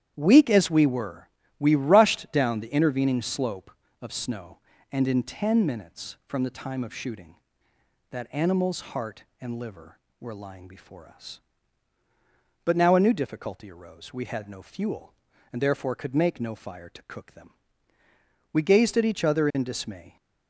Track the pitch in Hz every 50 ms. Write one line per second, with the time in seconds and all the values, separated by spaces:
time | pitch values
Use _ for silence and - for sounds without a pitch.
0 | _ _ _ - 143 175 240 302 294 - 208 202 180 - 165 156 151 135 123 123
1 | 110 92 85 - - _ _ _ _ _ _ _ 143 147 151 143 135 143 180 214
2 | 220 202 - - - _ - 151 131 120 117 107 110 117 - 147 165 156 131 135
3 | 135 135 127 123 113 - - - 131 117 101 95 _ - _ _ _ _ _ _
4 | 127 113 - - - - 117 101 90 85 87 _ _ _ _ _ _ _ - 135
5 | 135 131 127 127 120 - - - 202 214 226 233 208 156 123 110 87 82 _ -
6 | - - - _ _ _ - 135 127 127 - - - 135 131 131 123 110 - -
7 | - 131 110 98 85 - - _ _ _ _ _ _ _ _ _ _ _ _ _
8 | _ _ - 123 120 - - 143 160 180 190 185 185 185 175 - - - - 139
9 | 117 110 104 - - _ _ _ 135 120 117 117 120 113 95 87 78 82 - _
10 | _ _ _ _ 131 120 107 98 104 98 95 92 90 92 95 95 _ _ 98 87
11 | 80 - - _ - - - _ _ _ _ _ _ _ _ _ _ _ _ _
12 | _ _ _ _ _ _ _ _ _ _ _ _ _ 170 170 170 175 175 185 180
13 | 190 220 233 160 135 - - 107 - 113 92 _ - 98 87 85 90 85 82 82
14 | - - - 127 120 - 127 110 104 101 101 95 90 - - - 202 220 135 82
15 | - - _ _ _ _ _ _ _ _ - 120 139 139 143 - - 131 120 -
16 | - 131 123 151 170 175 - - 117 113 110 - - 101 90 90 87 87 _ -
17 | _ - - 113 - _ _ 82 78 - _ _ _ _ _ _ _ _ _ _
18 | _ _ _ _ _ _ _ _ _ _ - 156 151 196 196 214 240 226 - 233
19 | 220 226 208 - - 156 151 160 156 143 - 139 127 123 120 - - 113 98 90
20 | 82 90 _ _ _ _ _ _ _